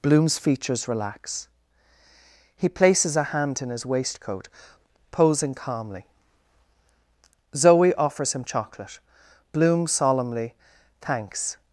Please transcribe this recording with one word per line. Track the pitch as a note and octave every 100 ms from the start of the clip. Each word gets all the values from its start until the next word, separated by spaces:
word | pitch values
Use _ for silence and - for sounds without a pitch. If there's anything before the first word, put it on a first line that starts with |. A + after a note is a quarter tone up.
Bloom's | D3 D3+ D#3+ -
features | D#3 C3+ - A#2+ -
relax. | A2+ G#2 - - - - _ _ _ _ _ _ _ - _ _ _
He | F#3
places | - F#3 F#3+ E3
a | D3+
hand | C#3+ D3+ D3 C3
in | B2+
his | A#2+
waistcoat, | B2 C3 C3 - - F#2+ - - - _ _ _ _
posing | - D#3+ D3+ C#3+
calmly. | C3 - A#2 A2 F#2+ - _ _ _ _ _ _ _ _ _ _ _ _ _ _
Zoe | C#3+ E3+ E3+ F3+
offers | - D3 - C#3
him | C3+
chocolate.) | - B2+ G#2+ - G2 - _ _ _ _ _
BLOOM: | D#3 E3 E3+
(Solemnly.) | E3 - C3+ C3 B2 A#2 A#2 _ _ _ _ _
Thanks. | - B2+ G#2 - - - _